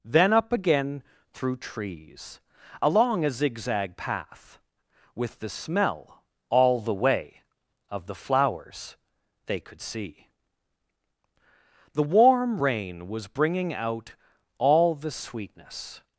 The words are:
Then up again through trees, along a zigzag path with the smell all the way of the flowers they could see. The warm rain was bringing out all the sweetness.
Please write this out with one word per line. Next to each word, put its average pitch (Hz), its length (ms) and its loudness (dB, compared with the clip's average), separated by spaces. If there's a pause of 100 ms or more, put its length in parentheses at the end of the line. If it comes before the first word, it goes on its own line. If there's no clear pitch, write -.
Then 165 300 4
up 226 180 2
again 143 520 0 (300)
through 127 240 -4
trees, 85 800 -10 (420)
along 202 420 2
a 147 80 0
zigzag 113 680 -4
path - 640 -10 (560)
with 117 240 -6
the 107 100 -8
smell 151 720 -4 (260)
all 127 320 4
the 107 120 -2
way 98 500 0 (460)
of 95 200 -8
the 98 80 -8
flowers - 800 -2 (500)
they 98 140 -2
could - 200 -20
see. - 480 -10 (1600)
The 151 100 0
warm 233 580 4
rain 98 500 -2
was 107 180 -6
bringing 170 460 0
out 113 420 -6 (440)
all 160 360 4
the 147 160 -8
sweetness. - 920 -12 (180)